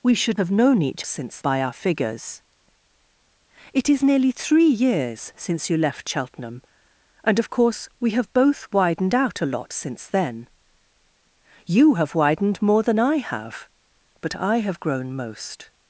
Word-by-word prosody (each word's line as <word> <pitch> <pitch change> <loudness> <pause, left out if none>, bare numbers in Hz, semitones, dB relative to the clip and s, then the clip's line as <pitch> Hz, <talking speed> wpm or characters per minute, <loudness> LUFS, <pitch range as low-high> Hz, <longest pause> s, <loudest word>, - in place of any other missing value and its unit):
"We 245 -1 +5
should 220 0 0
have 195 -4 -2
known 230 +1 +4
each 135 - -4
since 125 -6 -7
by 135 -2 -1
our 130 -2 -3
figures. 115 - -4 1.3
It 265 +1 +1
is 280 -1 +3
nearly 270 -2 +4
three 315 +5 +4
years 185 - -1
since 165 -2 -4
you 165 - +1
left 155 -3 -2
Cheltenham, 125 -3 -6 0.6
and 220 0 +3
of 230 - -2
course 235 -2 0
we 235 -2 0
have 245 -1 -2
both 265 0 +2
widened 185 0 +1
out 255 -6 +1
a - - +1
lot 125 -4 -6
since 130 -6 -7
then. 125 - -3 1.2
You 265 - +6
have 160 0 -2
widened 165 +8 +1
more 210 +1 +4
than 225 -1 +1
I 280 +7 +3
have, 260 - -8 0.5
but - - -5
I 220 +5 0
have 195 -5 -4
grown 130 -4 -4
most." 115 -5 -10
195 Hz, 160 wpm, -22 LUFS, -, 1.3 s, You